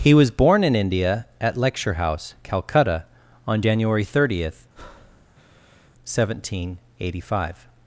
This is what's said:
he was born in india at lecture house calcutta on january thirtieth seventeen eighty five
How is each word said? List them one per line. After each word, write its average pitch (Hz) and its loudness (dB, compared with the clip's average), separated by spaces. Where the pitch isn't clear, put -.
he 147 6
was 143 6
born 185 4
in 143 2
india 95 0
at 117 -2
lecture 123 -2
house 80 -4
calcutta 95 -2
on 107 -2
january 110 0
thirtieth 98 -2
seventeen 98 -4
eighty 90 -4
five 85 -8